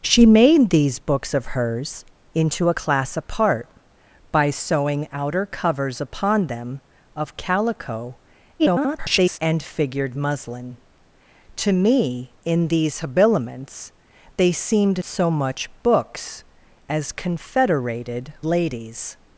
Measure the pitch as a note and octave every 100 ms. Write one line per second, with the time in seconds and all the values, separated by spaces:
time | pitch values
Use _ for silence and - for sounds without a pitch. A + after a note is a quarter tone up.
0 | - - A#3 G#3+ B3+ D#4+ A#3 D#3+ C#3+ B2
1 | - C#3 - C#3 - C3+ A#2 A#2 C#3+ -
2 | - _ _ D#3+ D#3+ - E3+ E3 - C#3
3 | C3+ - - - G#3+ A#2 - _ _ _
4 | _ _ - D#3 D3 C#3+ - D#3 C#3+ C#3+
5 | D3+ C#3+ C#3+ F3 G3 - F3 C#3 C#3 B2
6 | C#3+ - G3 G#3+ D#3 A#2 A#2+ C#3 _ _
7 | _ - D3+ - - F#3 A3+ - - A2+
8 | A#2+ - _ _ _ _ D#4 C4+ C#4 D#4+
9 | - - F3+ - D#3+ D#3+ - - C#3+ C#3
10 | C3+ B2+ C#3+ C#3+ - A#2+ B2 A#2+ _ _
11 | _ _ _ _ - - G#3 F#3 G3 C4
12 | D3 B2 B2+ _ E3+ E3+ E3 E3 D#3 -
13 | D3 C3 A3 G3 A#2+ B2+ C3+ - - _
14 | _ _ - - F3+ E3+ - G#3+ G3+ F#3
15 | - - E3+ D#3 C3+ C3 - - A#3+ G3+
16 | A2+ - - - - _ _ _ - D3+
17 | C#3+ - F3+ E3+ - C4 B3+ D3 A#2+ A#2
18 | A#2+ A#2+ C3+ - D#3 F3 E3 A#2+ A2+ A#2
19 | - - _